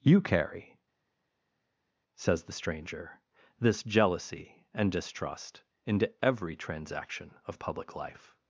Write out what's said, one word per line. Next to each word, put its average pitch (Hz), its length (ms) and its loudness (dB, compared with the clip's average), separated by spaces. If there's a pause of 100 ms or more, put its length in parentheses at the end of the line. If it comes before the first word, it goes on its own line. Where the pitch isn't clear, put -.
'You 190 160 10
carry,' - 600 -2 (1300)
says 87 300 0
the - 80 -16
stranger, 80 720 -8 (380)
'this 117 220 4
jealousy 95 880 0
and 101 200 0
distrust - 720 -8 (200)
into 104 280 0 (120)
every 101 320 0
transaction 78 800 -10 (140)
of - 120 -12
public - 380 -8
life. - 400 -14 (140)